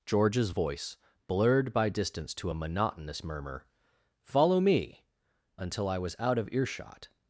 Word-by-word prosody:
George's 110 +1 +3
voice, 85 - -4 0.3
blurred 120 +7 +4
by 110 -2 +2
distance 100 -3 -4
to - - -5
a 80 - -3
monotonous 80 -2 -3
murmur, 70 -5 -9 0.6
follow 165 +7 +4
me 190 0 +2 0.5
until 95 +2 -4
I 95 -1 -1
was 90 -2 -5
out 125 +1 +1
of 110 - -2
earshot. 130 0 -4
105 Hz, 140 wpm, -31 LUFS, 85-125 Hz, 0.6 s, blurred